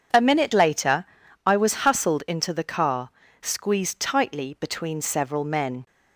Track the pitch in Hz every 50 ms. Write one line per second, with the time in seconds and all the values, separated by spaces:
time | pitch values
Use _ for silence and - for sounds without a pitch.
0 | _ _ - 240 240 254 285 320 294 - 226 202 175 156 151 - - 139 135 160
1 | - _ _ _ _ - - _ _ 190 202 202 214 214 - - - 277 262 -
2 | - 185 156 143 - - 170 165 - - 165 160 160 - - - 165 143 131 127
3 | 123 - _ _ _ _ _ _ - - - - - 202 208 196 185 - - _
4 | - - - 277 247 - - 147 135 135 147 _ - - - - 170 160 160 156
5 | 147 - - 156 143 127 147 147 147 147 151 151 143 131 127 127 127 _ _ _
6 | _ _ _